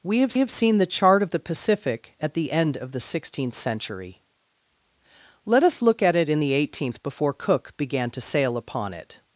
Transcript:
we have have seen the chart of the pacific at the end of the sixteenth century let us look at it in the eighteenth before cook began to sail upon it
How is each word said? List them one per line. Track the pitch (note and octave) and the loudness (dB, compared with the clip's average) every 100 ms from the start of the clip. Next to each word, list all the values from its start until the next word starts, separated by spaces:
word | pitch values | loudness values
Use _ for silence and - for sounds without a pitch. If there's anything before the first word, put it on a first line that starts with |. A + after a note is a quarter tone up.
we | F3+ A3+ | 0 0
have | C4 B3+ | 2 0
have | C4 | -2
seen | - A3+ G#3+ | 2 2 4
the | F3+ | 2
chart | - F#3 G3 | 4 6 6
of | G3 | 2
the | E3 | -2
pacific | - E3 - G#3 C#3 A#2 - _ | -4 -4 0 0 0 -4 -8 _
at | D#3 | -4
the | E3 D#3 | -2 -2
end | D#3+ D#3+ C3 | 0 0 -2
of | C3 | -6
the | C3 | -8
sixteenth | - E3 - - B2+ | -6 -8 -6 -6 -6
century | - B2+ A2 - F#2+ F#2 F#2 _ _ _ _ _ _ _ _ _ _ - _ | -4 -4 -4 -6 -10 -12 -16 _ _ _ _ _ _ _ _ _ _ -20 _
let | - A#3+ | 2 4
us | E4+ - | 4 4
look | A#3 A3+ | 2 4
at | F#3+ E3+ | 2 2
it | D3+ | 2
in | D#3 | 0
the | C#3+ | 2
eighteenth | C3+ D3 - C3 - | 0 0 -4 -6 -6
before | C#3+ - D3 | -10 -2 -2
cook | - - D3 - - | -2 0 -2 -2 -10
began | C3+ C3+ A#2+ | -6 -4 -4
to | B2+ | -6
sail | - D#3 C3+ A#2+ | -4 0 0 -2
upon | - B2+ G2+ | -6 -6 -6
it | E2+ - - _ | -8 -16 -20 _